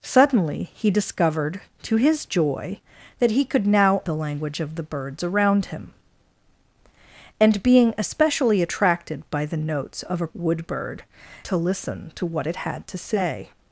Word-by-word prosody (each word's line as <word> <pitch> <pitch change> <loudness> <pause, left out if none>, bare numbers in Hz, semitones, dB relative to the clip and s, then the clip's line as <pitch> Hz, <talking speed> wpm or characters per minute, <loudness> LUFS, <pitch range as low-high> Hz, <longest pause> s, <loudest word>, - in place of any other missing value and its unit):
Suddenly 245 - +3
he 215 -2 +1
discovered, 170 -3 0 0.2
to 225 - 0
his 300 +6 +3
joy, 170 +3 -2 0.4
that 240 -2 +4
he 275 +5 +2
could 260 -5 0
now 200 -2 +5
the 165 -4 -2
language 150 0 -5
of 160 -1 -5
the 165 - -5
birds 140 0 -8
around 200 +2 +2
him; - - -11 1.5
and 215 -2 +5
being 250 -2 +7
especially 245 - +2
attracted 170 -4 0
by 150 0 -1
the 160 +2 -5
notes 155 -3 -4
of 180 -1 -4
a 170 - -1
wood 165 -1 -2
bird, - - -7 0.4
to 190 - -2
listen 175 -1 -3
to 180 - -4
what 165 -2 -4
it 165 +3 -3
had - - -6
to 185 - -8
say. 180 -5 -3
180 Hz, 155 wpm, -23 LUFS, 160-210 Hz, 1.5 s, being